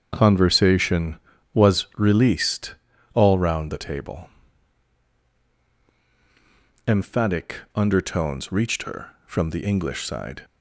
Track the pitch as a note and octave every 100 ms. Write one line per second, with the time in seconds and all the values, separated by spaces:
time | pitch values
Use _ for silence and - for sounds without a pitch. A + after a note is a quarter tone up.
0 | _ - A2 F#2+ F2+ - F#2+ F#2 - F2
1 | E2 D#2+ _ _ _ - G#2 F2+ - -
2 | G#2 G#2 B2+ D#2+ - - - - _ _
3 | _ A#2 G2+ F#2+ F2 D#2+ D#2 - - C#2
4 | - - - _ _ _ _ _ _ _
5 | _ _ _ _ _ _ _ _ _ _
6 | _ _ _ _ _ _ _ _ - G#2
7 | - B2 A2+ E2+ - - - - G#2 F#2+
8 | - F2+ D#2 C2+ - F#2 A#2 - - -
9 | - _ _ - E2 E2+ G2+ G2 D2+ B1
10 | - A1 G1+ B1+ - _